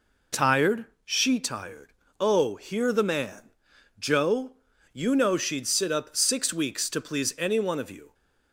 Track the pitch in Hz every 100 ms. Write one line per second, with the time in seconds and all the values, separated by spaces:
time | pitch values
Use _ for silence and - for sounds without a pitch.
0 | _ _ _ - 135 135 160 226 226 _
1 | - - 254 247 - 110 90 76 69 _
2 | _ _ 208 202 127 98 - 202 247 220
3 | 202 156 113 95 - _ _ _ _ _
4 | - 147 156 240 262 _ _ _ _ 123
5 | 190 277 220 180 - 143 127 - 185 151
6 | - - - 262 - 165 139 - - 156
7 | - 147 127 - 180 220 190 156 98 87
8 | - _ _ _ _